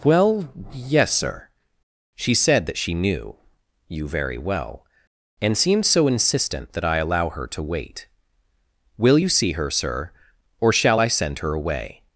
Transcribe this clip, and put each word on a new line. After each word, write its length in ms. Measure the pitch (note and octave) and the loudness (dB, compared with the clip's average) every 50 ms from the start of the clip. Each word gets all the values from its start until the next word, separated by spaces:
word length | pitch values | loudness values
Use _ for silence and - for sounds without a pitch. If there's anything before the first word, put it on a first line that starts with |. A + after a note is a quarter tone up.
| - | 6
Well, 460 | D3 D#3+ F3 G3 G#3+ A3 G#3+ F3 C#3 - - - - - | 6 6 6 6 4 2 0 -4 -8 -12 -16 -16 -14 -14
yes, 400 | C3 B2 C3 D3 D3+ A#2+ - - | -12 -6 0 2 2 4 4 0
sir. 360 | - - C2 - - - _ _ _ _ _ _ _ _ _ _ _ _ _ _ | -2 -2 -4 -6 -8 -18 _ _ _ _ _ _ _ _ _ _ _ _ _ _
She 180 | - - B2 A#2+ | -6 -2 0 2
said 320 | - - - D3 A#2+ E2 | 2 4 4 4 4 2
that 120 | D#2 - | -2 -6
she 160 | - - - E2 | -4 -4 -2 -2
knew'' 420 | E2+ F2+ G2+ F2+ C2+ A1 G#1 - _ _ _ _ _ _ _ _ _ _ | 0 0 0 0 -2 -6 -12 -16 _ _ _ _ _ _ _ _ _ _
you 200 | _ E2+ D#2 D2+ | _ -8 -6 -6
very 300 | C#2+ D2 D#2 C#2+ C2 B1 | -4 -2 -2 -2 -4 -6
well, 480 | A#1 C#2 F#2 G2 E2+ B1 A1+ - - _ _ _ _ _ _ _ _ _ _ _ _ | -6 -4 -4 -4 -4 -4 -8 -12 -18 _ _ _ _ _ _ _ _ _ _ _ _
and 160 | G#2 G#2+ A2 | 0 0 0
seemed 280 | - - F3 G3 G#3+ G3+ | 0 2 2 2 2 2
so 220 | - - F3+ D3+ | 2 2 4 4
insistent 680 | C#3 B2+ A2+ - - - C3+ - - - C#2 - - - | 2 2 2 0 0 0 -2 -2 -4 -6 -8 -10 -8 -6
that 100 | E2+ E2 | -4 -2
I 120 | E2 D#2+ | 0 0
allow 320 | D#2+ D#2+ D#2+ F2 E2+ E2+ D#2+ | 0 0 0 0 0 0 -2
her 180 | - D2+ C2 | -4 -8 -10
to 140 | - - - | -8 -8 -8
wait. 460 | D#2 D2+ E2+ D#2 B1 - - - - _ _ _ _ _ _ _ _ _ _ _ _ _ _ _ _ _ _ | -6 -4 -4 -6 -6 -8 -14 -18 -20 _ _ _ _ _ _ _ _ _ _ _ _ _ _ _ _ _ _
Will 220 | - G#2+ B2 C#3+ | 2 4 6 6
you 120 | D#3 F#3 F#3 | 4 4 2
see 240 | - - A#2 F2+ D#2 | 0 0 0 0 -2
her, 180 | E2+ D2+ C#2 | -2 -4 -4
sir, 400 | - - - C#2 A#1+ C2 D2+ F2 _ _ _ _ _ _ _ _ _ _ | -4 -4 -4 -4 -4 -6 -8 -10 _ _ _ _ _ _ _ _ _ _
or 120 | A#2 A2+ A2 | 2 2 4
shall 280 | - - B2+ A2+ A#2 | 4 4 4 4 4
I 80 | A2+ | 2
send 320 | A#2 - - E2+ D2 C#2+ - | 2 0 -2 -2 -4 -4 -4
her 140 | - D#2 | -4 -4
away 500 | D2+ D#2 D2+ E2 D2+ B1+ G#1+ - - _ _ _ _ | -4 -2 -2 -4 -4 -4 -6 -10 -14 _ _ _ _